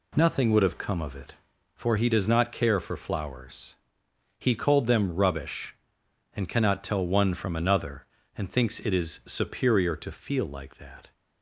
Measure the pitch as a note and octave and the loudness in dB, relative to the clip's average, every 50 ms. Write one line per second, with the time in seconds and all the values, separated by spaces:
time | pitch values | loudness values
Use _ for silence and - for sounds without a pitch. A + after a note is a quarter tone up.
0 | _ _ - C#3+ D#3+ E3 - - B2+ A2+ G#2+ G#2+ F#2+ F2+ - - - - G2 F2 | _ _ 2 2 2 4 4 2 2 6 6 6 6 4 0 -2 -4 -2 -2 -2
1 | D#2+ C#2+ C2+ C#2 D2 - - _ _ _ _ _ _ _ _ _ - A#2+ A2+ G2+ | -2 -4 -6 -12 -16 -16 -20 _ _ _ _ _ _ _ _ _ -2 0 0 2
2 | A#2 A#2+ A2 A2 F#2+ G#2 A#2 A#2 A#2+ A#2+ - - B2 A#2 G#2+ F#2 - - F2 D#2+ | 2 2 2 2 4 4 4 4 2 0 0 0 2 2 2 2 0 -4 -10 -8
3 | - - F2+ D#2 D#2 D2 C2 B1+ C2 C#2 - - - - - _ _ _ _ _ | -4 -4 -4 -4 -4 -6 -10 -12 -14 -14 -14 -14 -14 -14 -18 _ _ _ _ _
4 | _ _ _ _ _ _ _ _ - C3 A#2+ - - D3 D3 C#3+ B2 A2+ A#2+ A2 | _ _ _ _ _ _ _ _ 0 0 0 2 2 2 4 4 4 4 2 2
5 | G2+ F#2 E2 F2 G2 F#2 D#2+ D#2+ C#2+ - - - - - _ _ _ _ _ _ | 2 0 2 2 2 2 2 0 -8 -8 -10 -12 -12 -14 _ _ _ _ _ _
6 | _ _ _ _ _ _ _ G#2+ F#2+ - - A#2 A2 G#2 G2 F#2+ - - G#2+ G2 | _ _ _ _ _ _ _ -6 -6 -2 0 2 2 2 2 0 -2 -2 -2 0
7 | F#2 F2 F#2 G2+ G2+ F#2+ F2+ - - F#2+ E2 D#2+ E2+ F#2 G2 F2+ D#2 C#2+ C#2+ C#2+ | 0 2 2 4 4 2 0 -2 -4 -4 -2 0 2 2 2 2 0 -4 -10 -12
8 | - _ _ _ _ _ _ - G2+ F2+ - C3 A#2+ A2 - - - A#2 F#2 F2+ | -16 _ _ _ _ _ _ -8 -8 -2 0 0 0 0 -2 -4 -2 0 0 0
9 | E2+ D#2+ - - _ - - - G#2+ - - - C3 B2 A2+ G2+ F2+ E2+ D#2+ - | 0 -2 -8 -10 _ -8 -4 -4 -4 -4 -4 -2 0 2 2 4 2 0 -2 -4
10 | - - D#2+ - - - C#3 C3+ G2 D2 C#2+ C#2 C#2 C2+ - - D#2 C#2 C2+ C2 | -8 -12 -12 -12 -8 -4 -4 -4 -2 -4 -6 -10 -12 -14 -16 -18 -18 -16 -16 -20
11 | - - _ _ _ _ _ _ | -20 -20 _ _ _ _ _ _